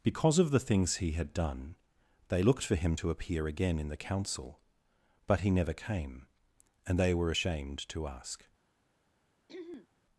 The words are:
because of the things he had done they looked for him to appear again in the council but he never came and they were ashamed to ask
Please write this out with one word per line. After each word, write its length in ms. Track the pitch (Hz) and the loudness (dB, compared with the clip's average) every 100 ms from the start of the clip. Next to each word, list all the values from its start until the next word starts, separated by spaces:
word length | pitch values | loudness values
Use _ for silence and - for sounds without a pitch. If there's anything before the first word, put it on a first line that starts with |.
because 360 | 113 - 160 151 | 0 4 4 6
of 120 | 165 | 4
the 80 | 135 | 4
things 360 | - 101 90 | 4 4 4
he 160 | - 87 | 0 -2
had 200 | 80 73 | -2 -2
done 420 | - 80 65 69 - _ _ _ _ _ | 0 -2 -2 -12 -16 _ _ _ _ _
they 140 | 92 | 2
looked 220 | 180 - | 4 2
for 100 | - | 0
him 200 | 92 85 80 | 2 2 0
to 140 | 87 | -2
appear 380 | 78 - 82 78 | -4 -2 -2 -2
again 320 | 76 92 80 | 0 0 0
in 80 | 76 | -2
the 100 | 76 | -8
council 640 | - 98 101 - 64 - _ _ _ _ _ _ - | -4 -4 -4 -8 -10 -16 _ _ _ _ _ _ 0
but 140 | 92 | 2
he 100 | 101 | 4
never 240 | 92 80 | 2 0
came 540 | 78 - 101 71 64 65 _ _ _ _ _ - | -4 -4 -4 -6 -12 -20 _ _ _ _ _ -2
and 120 | 90 | 2
they 160 | 92 | 4
were 180 | 87 85 | 2 0
ashamed 580 | 76 95 78 69 73 - | 0 -2 -4 -6 -10 -10
to 180 | 82 76 | -8 -8
ask 400 | 65 - - - _ _ _ _ _ _ _ _ _ _ 370 339 294 - _ _ | -10 -14 -16 -18 _ _ _ _ _ _ _ _ _ _ -16 -14 -16 -18 _ _